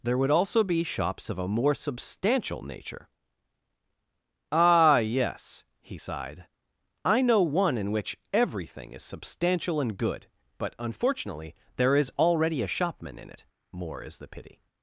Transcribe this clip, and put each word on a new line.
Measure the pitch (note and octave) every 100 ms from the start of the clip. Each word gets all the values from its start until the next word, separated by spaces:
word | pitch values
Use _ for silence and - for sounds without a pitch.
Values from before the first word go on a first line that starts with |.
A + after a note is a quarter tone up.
There | A#2+ B2+
would | C3+
also | D#3 G3 A3+
be | G3 E3
shops | E3+ - F2 - -
of | F#2
a | F#2
more | G#2+ C#3
substantial | C#3+ - B2 - - G3+ C4 - C2
nature! | C2 A1 - - - _ _ _ _ _ _ _ _ _ _ _ _ _ _
Ah, | D#3+ F3 E3+ D#3+ C3+
yes!" | A2 B2 G#2 - - - _ _
he | - F2
sighed," | - D2+ C2 D2+ - _ _ _ _ _
I | D#3+ A3+
know | B3+ A3
one | E3+ D3+ F#3+ B2
in | G2+
which | G#2+ - - _
everything | G#3+ A#3 A2 D#2+ - A1+
is | A#1+
substantial | - F2 - - F3 F3+ - D#3
and | B2+ G2
good, | A2+ C#2+ - _ _ _
but | G#2 -
unfortunately | A#2 A2+ B3+ - - D#2 D#2+ - _ -
there | B2+ C#3+
is | C#3 -
already | E3 E3 D#3+ D3+
a | F#2+
shopman | - F3 - D#2 A1+
in | G#1+
it, | - _ _ _
more | F2+ F2 C2+
is | A#1+ -
the | C#2+
pity | - - - _ _